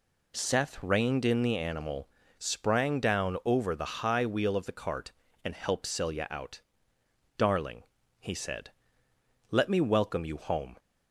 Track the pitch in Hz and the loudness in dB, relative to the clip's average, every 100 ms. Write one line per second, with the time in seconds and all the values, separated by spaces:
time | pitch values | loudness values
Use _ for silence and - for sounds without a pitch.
0 | _ _ _ - - 127 139 - 92 101 | _ _ _ -8 0 2 0 -6 2 4
1 | 120 131 120 117 120 104 82 80 78 71 | 4 2 2 2 2 0 -2 -4 -4 -6
2 | - _ _ _ - - 104 113 139 143 | -8 _ _ _ -6 -2 2 2 2 0
3 | 113 101 95 90 120 127 98 78 76 - | 2 2 2 0 2 2 2 -2 -4 -2
4 | 113 117 120 104 104 98 95 - - 69 | 0 0 0 0 0 0 -4 -8 -6 -6
5 | - _ _ _ 92 - - 92 - - | -8 _ _ _ -10 -6 -2 -2 -4 -4
6 | 85 76 76 73 65 - _ _ _ _ | -2 -2 -6 -8 -10 -16 _ _ _ _
7 | _ _ _ - 107 95 69 60 - _ | _ _ _ 2 2 2 -2 -12 -20 _
8 | _ _ - 90 - 62 - _ _ _ | _ _ -8 -6 -6 -8 -10 _ _ _
9 | _ _ _ _ _ 113 156 185 127 107 | _ _ _ _ _ 0 2 2 4 4
10 | 104 85 80 76 - 82 67 62 _ _ | 2 -2 -4 -8 -4 -4 -4 -16 _ _
11 | _ | _